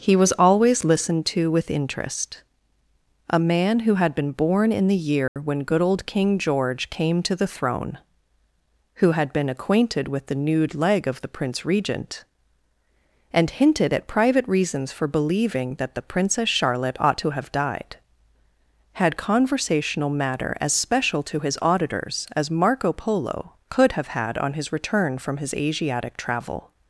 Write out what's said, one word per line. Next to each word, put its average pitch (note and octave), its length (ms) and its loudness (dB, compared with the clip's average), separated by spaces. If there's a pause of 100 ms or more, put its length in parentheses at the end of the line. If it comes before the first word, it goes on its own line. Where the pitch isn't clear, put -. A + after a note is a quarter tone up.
He G3 140 6
was F#3 160 6
always G#3+ 520 4
listened D#3+ 440 2
to E3 240 0
with E3 180 0
interest: - 720 -6 (880)
a E3+ 80 2
man F3 440 2
who A3 140 2
had E3+ 200 0
been C#3+ 160 -2
born F#3 400 2
in G3+ 160 2
the F#3+ 160 2
year C#3+ 360 0
when C#3+ 240 -2
good D#3+ 180 2
old F#3 260 0
King G3 320 0
George C3 500 -2
came E3+ 320 0
to F3+ 140 -2
the G3 100 0
throne - 540 -4 (960)
who F3 160 4
had D#3 200 -2
been C#3+ 160 -2
acquainted F#3+ 600 0
with C#3 180 -6
the - 80 -6
nude D3+ 400 0
leg E3 320 0
of C3 160 -4
the - 60 -10
Prince - 380 -8
Regent, - 600 -2 (1040)
and E3+ 200 2
hinted C#4+ 420 4
at - 140 -2
private B3 400 2
reasons F3 440 0
for - 160 -4
believing D3+ 680 0
that C3+ 180 -6
the - 160 -8
Princess G3 400 0
Charlotte B2+ 500 0
ought C#3+ 200 2
to D#3 120 -2
have C#3 220 -8
died C#3 420 -4 (1000)
had E3+ 220 0
conversational G3+ 920 0
matter C3+ 500 -2
as D3 140 -2
special A#3+ 500 0
to - 160 -4
his C#3+ 240 -2
auditors E3 720 -2
as D3+ 160 -2
Marco F#3 400 2
Polo - 640 -4 (160)
could C4 240 4
have D3 160 -4
had A#2 280 -4
on C#3 180 -2
his D3+ 180 -6
return D#3 440 0
from C#3 200 -6
his C#3+ 180 -6
Asiatic C#3+ 640 -4
travel. - 560 -6 (180)